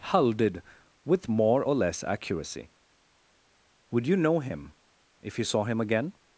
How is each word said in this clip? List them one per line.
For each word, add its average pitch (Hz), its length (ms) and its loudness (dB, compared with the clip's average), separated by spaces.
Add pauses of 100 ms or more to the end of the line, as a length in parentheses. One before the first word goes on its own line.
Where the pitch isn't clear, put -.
Hull 139 320 2
did, 104 280 0 (440)
with 175 240 0
more 110 340 4
or 139 140 0
less 90 280 0
accuracy. 82 680 -6 (1200)
"Would 120 160 0
you 190 100 2
know 165 220 2
him 76 340 -8 (480)
if - 180 -8
you 113 60 -2
saw 107 200 0
him 113 160 -2
again?" 113 320 0 (240)